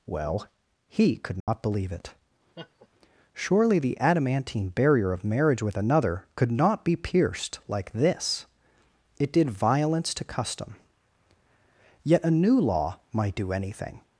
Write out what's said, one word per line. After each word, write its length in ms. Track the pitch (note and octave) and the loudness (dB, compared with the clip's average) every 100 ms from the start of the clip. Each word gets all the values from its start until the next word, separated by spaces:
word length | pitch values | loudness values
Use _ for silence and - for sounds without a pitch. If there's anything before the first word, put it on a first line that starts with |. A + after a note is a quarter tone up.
Well, 420 | - D#2+ D2+ F#2+ - _ _ _ _ | -8 -6 -4 -6 -8 _ _ _ _
he 280 | - G#3+ - | 2 2 2
could 200 | - F#2+ | -6 -6
not 260 | - A2+ | -4 -2
believe 280 | A2 G#2 F#2 | -2 -2 -4
it. 220 | E2+ - _ _ _ _ - - _ - _ _ _ _ | -8 -14 _ _ _ _ -20 -20 _ -20 _ _ _ _
Surely 460 | - - F#3+ A3+ F#3 | -12 0 2 4 2
the 180 | C3 - | 2 2
adamantine 680 | C#3 F3 C3 C3+ B2+ A2+ F#2+ | 2 2 2 0 -2 -4 -2
barrier 440 | G#2 C#3 C3+ F#2+ | 2 4 4 2
of 120 | F#2 | 0
marriage 380 | G#2 A2+ D#3 B2 | -2 2 2 2
with 140 | G#2+ G2 | -2 -2
another 480 | G#2+ D#3 G#2+ G#2 - | 2 2 2 -4 -10
could 160 | - B2 | -2 0
not 340 | A#2 F3 A3 | 4 2 2
be 120 | - E3+ | -2 -2
pierced 640 | - F3+ C#3 F2+ - - - | 0 0 0 -2 -12 -12 -6
like 240 | G#2 - | -6 -6
this! 540 | A2 D#3+ - - - - _ _ _ _ _ _ _ | 0 0 0 -6 -6 -10 _ _ _ _ _ _ _
It 140 | C#3+ | 0
did 180 | E3 D3+ | 2 0
violence 600 | G2 A2 C#3 D3+ D#3+ D#3+ | 0 0 2 0 -2 -4
to 100 | - | -8
custom. 520 | - - A#2+ - - G#2 _ _ _ _ _ _ _ _ _ _ _ _ | -8 -6 -6 -8 -12 -14 _ _ _ _ _ _ _ _ _ _ _ _
Yet 220 | C#3+ E3 | 2 2
a 60 | E3+ | 4
new 280 | D#3+ F#3+ C4 | 4 4 4
law 400 | C3+ F2 D2+ - _ | 2 0 -2 -6 _
might 220 | A2 G2+ | -2 -2
do 180 | F#2 F#2 | -2 -4
anything. 480 | F#2 F#2+ - - A#2+ _ | -4 -4 -8 -12 -12 _